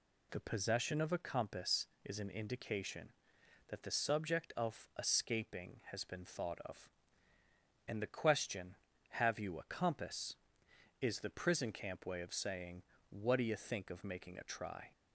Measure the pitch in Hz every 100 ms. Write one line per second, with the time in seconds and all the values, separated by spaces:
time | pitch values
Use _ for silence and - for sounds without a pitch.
0 | _ _ _ 104 - 107 107 117 - 151
1 | 156 175 - 131 110 92 87 - - _
2 | - 104 101 104 104 123 - 104 95 87
3 | 92 - _ _ - - - 104 98 -
4 | - 151 160 165 - - 117 - - -
5 | - - - 113 107 95 90 90 - 98
6 | - 92 90 - 87 85 - - - _
7 | _ _ _ - _ _ _ _ - 110
8 | 104 - 156 147 - - 90 101 _ _
9 | _ - 117 110 101 80 - - 180 147
10 | 85 - - - _ _ _ - - _
11 | 123 - 101 - 175 170 120 - 101 92
12 | - 90 87 - 104 92 87 87 - -
13 | _ 104 107 127 113 107 - 107 - 92
14 | 101 92 - 90 - - 85 85 - _
15 | _